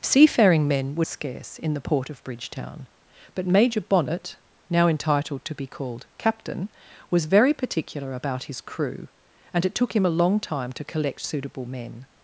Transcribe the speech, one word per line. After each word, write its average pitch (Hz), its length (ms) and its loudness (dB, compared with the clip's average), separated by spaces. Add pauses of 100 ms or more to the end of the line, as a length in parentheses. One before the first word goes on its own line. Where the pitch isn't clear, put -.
Seafaring 196 640 6
men 139 280 0
were 165 100 2
scarce - 520 -10
in 156 140 -2
the 147 80 -2
port 135 300 0
of 139 120 -12
Bridgetown, 127 640 -10 (480)
but 185 120 -4
Major 214 340 4
Bonnet, 170 560 0 (320)
now 170 200 4
entitled 147 580 0
to 151 80 -8
be 135 120 -6
called 123 400 -8 (120)
"Captain," - 500 -2 (420)
was 175 140 2
very 214 300 4
particular 139 580 -4
about 127 320 -4
his - 160 -10
crew, - 480 -6 (460)
and 175 100 2
it 185 100 -2
took 240 220 0
him 196 80 4
a 165 120 2
long 180 220 4
time 135 360 -4
to 147 100 -10
collect 147 380 -4
suitable 135 420 -6
men. 120 420 -10 (180)